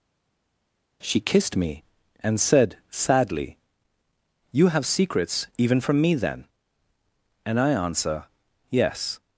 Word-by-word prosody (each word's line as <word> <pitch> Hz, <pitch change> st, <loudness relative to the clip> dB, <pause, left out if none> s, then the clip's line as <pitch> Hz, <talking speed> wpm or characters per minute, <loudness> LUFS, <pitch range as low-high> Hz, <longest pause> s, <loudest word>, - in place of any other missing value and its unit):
"She -, -, 0 dB
kissed 195 Hz, -, +1 dB
me, 80 Hz, -4 st, -3 dB, 0.4 s
and 110 Hz, +1 st, -1 dB
said, -, -, +4 dB
sadly: 125 Hz, -, 0 dB, 0.9 s
"'You 165 Hz, +9 st, +5 dB
have 155 Hz, -6 st, 0 dB
secrets 170 Hz, -, 0 dB
even 125 Hz, +2 st, +2 dB
from 145 Hz, +3 st, +1 dB
me, 170 Hz, +2 st, +3 dB
then?' 70 Hz, -, -4 dB, 1.0 s
"And 110 Hz, +3 st, -1 dB
I 140 Hz, +4 st, +3 dB
answer: 85 Hz, -, -2 dB, 0.4 s
"'Yes.' -, -, -1 dB
120 Hz, 110 wpm, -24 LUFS, -, 1.0 s, You